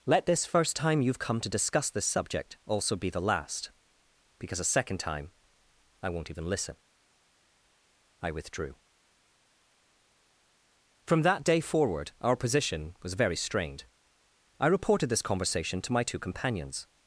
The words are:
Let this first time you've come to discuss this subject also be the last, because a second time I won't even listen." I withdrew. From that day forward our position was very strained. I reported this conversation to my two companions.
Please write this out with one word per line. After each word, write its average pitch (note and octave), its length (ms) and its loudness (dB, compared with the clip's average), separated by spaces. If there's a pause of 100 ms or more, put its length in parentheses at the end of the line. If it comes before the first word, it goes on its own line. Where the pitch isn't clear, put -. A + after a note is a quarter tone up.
Let D3+ 200 4
this F3 200 2
first - 320 2
time D#3 240 4
you've B2+ 160 2
come A2+ 240 0
to G#2 80 -4
discuss - 400 0
this - 160 -2
subject - 500 -2 (100)
also G#2+ 300 0
be F#2 140 -2
the F2 100 -2
last, F2+ 520 -2 (680)
because F#2 200 -6
a F2+ 200 0
second G2 200 -2
time D2+ 340 -6 (720)
I F#2+ 60 -6
won't E2+ 220 -6
even E2 180 -6
listen." - 280 -4 (1500)
I E2+ 100 -2
withdrew. D2+ 440 -8 (2250)
From E3 180 4
that F3+ 200 2
day E3 180 4
forward G#2+ 520 0 (100)
our B2 140 4
position A2 680 -2
was F#2 160 -6
very G2+ 160 2
strained. D#2+ 520 -4 (760)
I D#3 140 6
reported F#3 360 2
this - 180 0
conversation F#2 540 0
to - 100 -4
my A#2+ 120 4
two - 160 -4
companions. F#2 680 -4 (200)